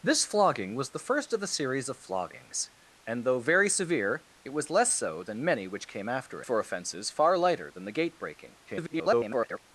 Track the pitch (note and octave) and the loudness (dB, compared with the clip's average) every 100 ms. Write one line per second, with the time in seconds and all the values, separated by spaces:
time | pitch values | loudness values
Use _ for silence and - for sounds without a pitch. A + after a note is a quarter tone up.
0 | G3+ D4+ - G#3 F#3+ B2+ F#2+ A#2 C3+ - | 4 2 2 4 4 4 -4 -4 -4 -6
1 | - C#4+ - A3 G3 - C3+ C3+ B2+ B2+ | -2 -2 0 -4 -2 -2 0 -2 -4 -10
2 | - F#2+ F2+ - - - - - - - | -4 -4 -4 -10 -8 -6 -6 -10 -20 -16
3 | - A#2+ A#2+ B2+ A#2+ F3+ G3+ - E3+ D#3 | -6 -2 0 2 4 4 4 2 2 0
4 | G2+ D3 - - - D3 C#3 F3 B3 - | 2 -2 -6 -18 -6 -4 2 4 4 4
5 | G2 D#2+ F#2+ G#2+ E3 C3 F#2 G2 - A2 | 0 -4 -8 -4 0 0 -2 -8 -8 -8
6 | G2+ C3 - D#2 - A2+ F#2+ F#2 F2+ E2+ | -6 -6 -6 -12 0 0 0 -6 -6 -8
7 | G#2+ - D#3 F#3 F3+ D3 D2 F2+ F#2+ G#2+ | -6 2 4 4 2 0 -6 -10 -6 -2
8 | E3 - F2 D2+ - - - A2 E3 D#3+ | -2 -4 -10 -10 -20 -20 -8 -8 -4 -2
9 | E3 A3+ G#3+ B2+ - G2+ _ | 2 2 2 -2 -2 -6 _